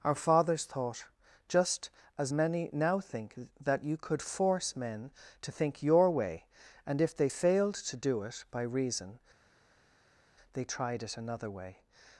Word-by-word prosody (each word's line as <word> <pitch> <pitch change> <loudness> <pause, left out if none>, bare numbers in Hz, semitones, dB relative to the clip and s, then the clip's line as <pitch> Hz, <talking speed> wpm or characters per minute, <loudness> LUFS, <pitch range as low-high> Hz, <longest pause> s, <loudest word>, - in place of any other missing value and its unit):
Our 150 0 +3
fathers 165 +1 +4
thought, 125 -4 -5 0.4
just 180 0 +2 0.3
as 145 -1 -1
many 165 +3 +1
now 165 +6 +2
think, 115 - -10 0.3
that 140 -1 0
you 155 +1 -1
could 155 -1 -3
force 190 -5 +1
men 120 +1 -7 0.3
to - - -7
think 150 -2 -3
your 170 +5 +8
way 80 - -2 0.4
and 140 +3 +1
if 165 0 +2
they 145 -4 +3
failed 190 +8 +3
to 135 - -5
do 125 -3 -1
it 110 +4 -9
by 120 - -4
reason, 120 -4 -2 1.3
they 130 - -4
tried 120 -2 -4
it 110 - -6
another 115 -1 -7
way. 95 -1 -13
140 Hz, 155 wpm, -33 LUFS, 120-165 Hz, 1.3 s, your